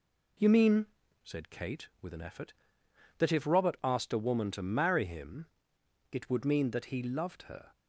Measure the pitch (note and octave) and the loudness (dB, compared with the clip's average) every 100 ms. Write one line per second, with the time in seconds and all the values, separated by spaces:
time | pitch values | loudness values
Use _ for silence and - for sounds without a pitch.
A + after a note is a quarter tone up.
0 | _ _ _ _ G#3+ A3+ A3 G#3+ G#3+ _ | _ _ _ _ 6 8 8 4 0 _
1 | _ _ - E2 D#2+ - F2 D3 - _ | _ _ -12 -10 -10 -8 -8 -8 -12 _
2 | F2+ E2 E2 - - _ _ _ _ _ | -12 -10 -12 -12 -14 _ _ _ _ _
3 | - _ D#3+ D#3+ C#3+ F3 F3+ - C3 B2 | -20 _ 2 2 2 2 2 -2 -2 -2
4 | - A2+ A2+ A#2+ G#2 G2 F#2 A#2 E3+ F3 | -2 -2 0 0 -2 -4 -4 0 0 0
5 | F#2 E2 C#2+ D3 E3 _ _ _ _ _ | -2 -6 -10 -14 -16 _ _ _ _ _
6 | _ C3 - B2 C#3 D3 C3 A#2+ - B2+ | _ -10 -4 -2 0 0 0 -2 -6 -6
7 | B2 C3+ F3+ - - - - _ | -4 -4 -6 -10 -16 -16 -16 _